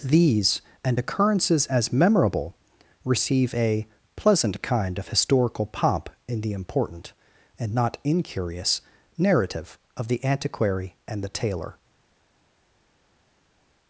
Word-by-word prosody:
These, 135 - +4 0.2
and 125 -2 +1
occurrences 175 - +2
as 125 -4 0
memorable, 175 - +3 0.5
receive 130 0 +2
a 110 -2 0 0.3
pleasant 165 - +3
kind 100 -8 -1
of 100 - -7
historical 120 -5 +2
pomp 100 -1 -1 0.2
in 115 -3 -3
the 105 -1 -3
important, 90 -3 -5 0.5
and 115 -1 -5
not 120 -1 0
incurious, 95 - -1 0.4
narrative - - +1 0.2
of 125 - -5
the 125 +1 -2
antiquary 105 -10 -1
and 105 -3 -6
the - - -5
tailor. 95 -5 -5
120 Hz, 110 wpm, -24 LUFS, 100-135 Hz, 0.5 s, These